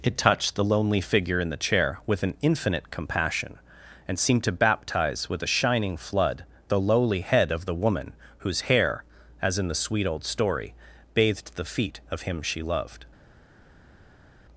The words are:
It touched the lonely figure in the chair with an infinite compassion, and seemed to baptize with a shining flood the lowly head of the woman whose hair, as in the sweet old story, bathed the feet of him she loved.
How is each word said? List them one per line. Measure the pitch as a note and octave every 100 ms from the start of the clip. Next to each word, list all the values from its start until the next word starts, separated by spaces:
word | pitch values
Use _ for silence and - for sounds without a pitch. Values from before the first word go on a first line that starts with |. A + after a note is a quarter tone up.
It | B2 -
touched | - G2+ -
the | -
lonely | G2+ G#2 G#2+ G#2
figure | - A2 F#2 F2+
in | E2+
the | D2
chair | - G2 C#2+ C#2 -
with | G2+
an | F#2+ -
infinite | D3 D#3+ G#2+ D#2+ -
compassion, | - D#2 F2 D#2+ - - - - - - - -
and | F#2
seemed | - B2
to | G#2+
baptize | F2+ A2 G#2 - F2+ D#2 A#1 -
with | F2+
a | -
shining | - B2+ A#2+ G2+
flood | E2+ - G2+ E2 B1+ - - _
the | G2+
lowly | G2 A2+ B2 F#2+
head | F2 B2+ F2
of | E2
the | F2+
woman | E2+ G#2+ E2+ - - - -
whose | G2+ E2+
hair, | - B2+ D#2+ - - - - -
as | F#2+ F#2+
in | F2+
the |
sweet | D#2 - G#2+ F#2
old | D#2
story, | - - G#2+ D2 G#1+ - - - -
bathed | - A2 G#2 -
the | -
feet | E2+ - F#2+ - -
of | F2
him | - E2+
she | - D#2+
loved. | D#2+ E2 - - - - - - - - - - - - - - - - -